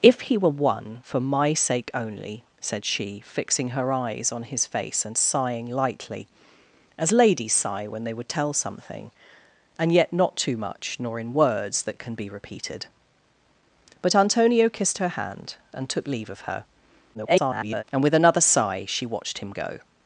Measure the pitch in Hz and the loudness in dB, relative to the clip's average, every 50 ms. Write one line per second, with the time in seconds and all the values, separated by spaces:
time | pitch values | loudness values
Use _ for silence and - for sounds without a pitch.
0 | - 233 247 - - - 254 208 190 165 147 143 143 131 101 110 113 107 110 120 | 10 8 8 8 -2 0 2 4 4 2 2 4 2 2 2 0 -6 -12 -14 -14
1 | _ - - 127 127 135 139 139 147 147 156 - - - 127 123 117 - - 131 | _ -4 -2 -2 0 2 2 2 2 2 2 0 0 0 0 -2 -2 -4 -6 -6
2 | 117 110 104 101 101 98 107 117 _ _ _ _ - - 113 104 - - - - | -4 -4 -6 -8 -10 -10 -12 -12 _ _ _ _ -6 -6 -6 -4 -4 -4 -4 -4
3 | 110 101 101 104 - - - - - - - - 131 123 120 131 127 131 135 131 | -4 -6 -8 -12 -14 -6 -6 -6 -2 -2 -2 -2 -2 -2 -2 -2 0 0 0 0
4 | 123 117 - - 110 - - 120 117 - 135 117 - - - 113 - - - - | 0 -2 -4 -4 -4 -4 -4 -4 -8 -8 -4 -4 -4 -2 -2 -4 -4 -2 -4 -4
5 | - 107 113 - - - - 143 131 123 120 117 117 120 123 135 135 127 - - | -4 -4 -2 0 0 0 0 0 0 0 -2 -4 -6 -4 -2 0 0 0 -2 -6
6 | - - 110 101 104 _ _ _ _ - _ _ _ _ _ _ _ _ _ - | -10 -10 -10 -10 -10 _ _ _ _ -20 _ _ _ _ _ _ _ _ _ -2
7 | 160 - 208 240 240 220 175 135 113 110 - - - 107 101 98 104 104 107 110 | 0 2 4 6 6 6 4 2 0 -2 -2 -2 0 -2 -4 -4 -6 -6 -6 -6
8 | 117 117 113 113 123 - - 160 147 147 143 - - 101 95 92 - - - 107 | -6 -6 -6 -6 -8 -4 -2 -2 -2 0 -2 -2 -4 -4 -8 -10 -14 -14 -14 -12
9 | 104 113 _ _ - - - - _ _ _ _ _ _ _ - 165 165 170 175 | -12 -16 _ _ -20 -20 -20 -20 _ _ _ _ _ _ _ -2 2 4 6 4
10 | 165 - 175 175 185 - - - - 147 127 110 107 - - - - - - - | 4 4 4 2 2 2 2 -2 -2 -2 -2 -2 -4 -6 -8 -8 -10 -10 -8 -6
11 | 127 117 113 117 113 117 123 147 156 127 110 104 104 101 - - - 110 104 _ | -6 -6 -4 -6 -6 -2 2 4 4 4 4 -2 -4 -4 -6 -4 -6 -6 -8 _
12 | - 123 113 113 104 101 98 101 - - 101 101 - - - 110 - - _ _ | -10 -10 -6 -6 -8 -8 -8 -12 -12 -12 -12 -12 -10 -10 -10 -10 -12 -14 _ _
13 | _ _ _ _ _ _ _ _ _ _ _ _ _ _ _ _ _ - - _ | _ _ _ _ _ _ _ _ _ _ _ _ _ _ _ _ _ -20 -18 _
14 | - 180 175 202 196 208 - 233 226 233 240 226 226 233 - - 202 - - - | -2 4 4 6 4 6 4 4 4 6 6 6 4 2 2 -2 -2 -2 -2 -2
15 | 190 175 - - 101 98 98 - - - - _ _ _ - - 131 127 - 160 | -4 -4 -4 -4 -6 -6 -8 -12 -14 -16 -16 _ _ _ -10 -10 -6 -4 -4 -4
16 | - 135 139 113 107 95 98 - - - 95 101 - _ _ _ _ _ _ _ | -4 -4 -6 -6 -6 -8 -12 -10 -8 -8 -8 -8 -10 _ _ _ _ _ _ _
17 | _ _ _ 110 107 - 175 190 147 131 120 104 92 107 107 107 110 _ - 135 | _ _ _ -10 2 4 4 4 4 2 -2 -2 -4 -4 -4 -6 -6 _ 0 2
18 | 139 147 156 127 123 170 165 - - - - 135 110 98 95 95 98 - - - | 4 4 6 8 6 6 6 6 2 4 4 4 2 2 0 -4 -4 -6 -6 -6
19 | 127 113 113 98 - - - - 98 98 98 - - - - - _ _ _ _ | -4 -4 -6 -6 -6 -8 -8 -8 -8 -8 -8 -8 -8 -8 -8 -12 _ _ _ _
20 | _ | _